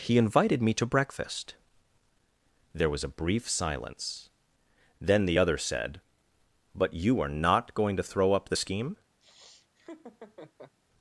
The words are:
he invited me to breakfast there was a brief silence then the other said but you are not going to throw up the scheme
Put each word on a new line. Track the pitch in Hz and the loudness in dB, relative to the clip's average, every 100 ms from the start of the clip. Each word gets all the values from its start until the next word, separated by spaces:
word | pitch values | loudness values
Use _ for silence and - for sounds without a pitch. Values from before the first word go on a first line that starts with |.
he | - 120 | 4 4
invited | 110 143 214 127 | 6 4 2 2
me | 113 | 2
to | 110 120 | 0 0
breakfast | 139 139 - - - - - _ _ _ _ _ _ _ _ _ _ _ | 0 -2 -6 -8 -8 -12 -20 _ _ _ _ _ _ _ _ _ _ _
there | 80 80 | -2 0
was | 71 | 0
a | 71 | -6
brief | - 82 113 - | -4 0 0 -2
silence | - 85 67 60 - - - - _ _ _ _ _ _ _ | -4 -2 -4 -8 -10 -12 -12 -18 _ _ _ _ _ _ _
then | 87 101 92 | 2 4 4
the | 85 | 4
other | 87 73 | 2 0
said | - 64 58 78 _ _ _ _ _ _ _ | -4 -6 -6 -12 _ _ _ _ _ _ _
but | - 90 | -2 -2
you | 85 98 123 | 2 0 2
are | 73 | 0
not | 73 85 107 - | 0 2 2 0
going | - 104 92 | -2 -2 -2
to | |
throw | 87 101 95 | -4 2 2
up | 98 - | 2 0
the | |
scheme | 92 - 98 131 214 _ _ _ - - - _ _ - 320 240 _ 214 - 151 _ 131 _ _ _ | -4 -2 -6 -6 -10 _ _ _ -20 -20 -20 _ _ -20 -20 -20 _ -20 -20 -20 _ -20 _ _ _